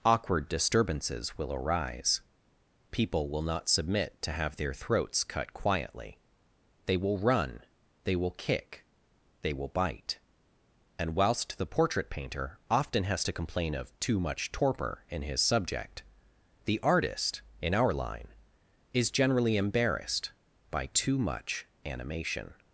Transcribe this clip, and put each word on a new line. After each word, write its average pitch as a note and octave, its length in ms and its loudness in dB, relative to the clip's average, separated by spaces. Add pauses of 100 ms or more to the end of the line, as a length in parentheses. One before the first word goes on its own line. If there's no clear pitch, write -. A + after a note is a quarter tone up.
Awkward G2 460 4
disturbances D#2 880 0
will C#2 160 -4
arise; C2+ 680 0 (680)
people D#2 400 0
will D2+ 140 -2
not E2 260 -2
submit F2+ 540 0
to - 80 -4
have D#2 240 -2
their C#2+ 180 -2
throats - 500 0
cut - 300 -6
quietly; C2 680 -2 (680)
they F#2 100 2
will G2 220 0
run, F#2 440 0 (400)
they F#2+ 120 2
will F2+ 160 0
kick, - 560 -6 (560)
they D#2 100 0
will C#2 140 -4
bite; D#2 520 -2 (800)
and E2 180 -2
whilst G2 440 2
the F#2+ 80 -2
portrait - 420 0
painter C2+ 580 -6
often A#2 360 2
has F#2+ 200 0
to - 100 -2
complain E2 400 -2
of C2 260 -8
too G2+ 220 2
much D2+ 300 -4
torpor D2+ 580 -2
in D#2+ 120 -4
his C#2+ 200 -2
subject, - 640 -2 (600)
the G#2 180 2
artist, C#3 600 0 (180)
in E2+ 140 0
our A2+ 180 4
line, A1+ 380 -4 (640)
is B2 160 2
generally B2 480 4
embarrassed G#2 760 0 (380)
by C#2 160 -2
too C3+ 320 2
much - 480 -2 (180)
animation. B1+ 680 -6 (200)